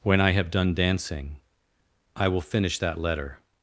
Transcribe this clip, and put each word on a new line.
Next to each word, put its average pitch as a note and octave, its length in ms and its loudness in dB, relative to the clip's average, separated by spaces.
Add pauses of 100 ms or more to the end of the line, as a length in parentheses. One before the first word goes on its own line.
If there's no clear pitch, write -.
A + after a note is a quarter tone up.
When G2 160 6
I G2 120 6
have F#2 180 0
done F#2 240 0
dancing E2 640 -2 (760)
I G2 120 0
will F#2 140 0
finish G2 380 -2
that E2 220 -4
letter." D#2 400 -6 (240)